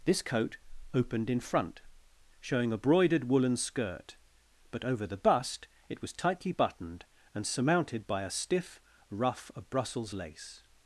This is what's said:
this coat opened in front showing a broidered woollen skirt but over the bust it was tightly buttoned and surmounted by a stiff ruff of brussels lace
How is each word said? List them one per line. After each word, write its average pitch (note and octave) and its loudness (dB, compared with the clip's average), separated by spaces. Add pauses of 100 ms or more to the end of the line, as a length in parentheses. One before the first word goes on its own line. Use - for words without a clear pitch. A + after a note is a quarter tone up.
this F#3 2
coat A#2+ 0 (380)
opened A#2 2
in B2 2
front A#2+ 0 (560)
showing A#2+ 0
a A2 -2
broidered D#3 4
woollen B2+ 4
skirt - -6 (540)
but A#2+ -8
over A#2+ -2
the G2 -8
bust C#3 2 (220)
it - -8
was - -8
tightly F3+ -2
buttoned F2+ -2 (320)
and G#2 -4
surmounted C3 0
by G2 0
a F#2+ -6
stiff - -4 (280)
ruff A2+ -2
of - -14
brussels A#2 -4
lace E2+ -10 (240)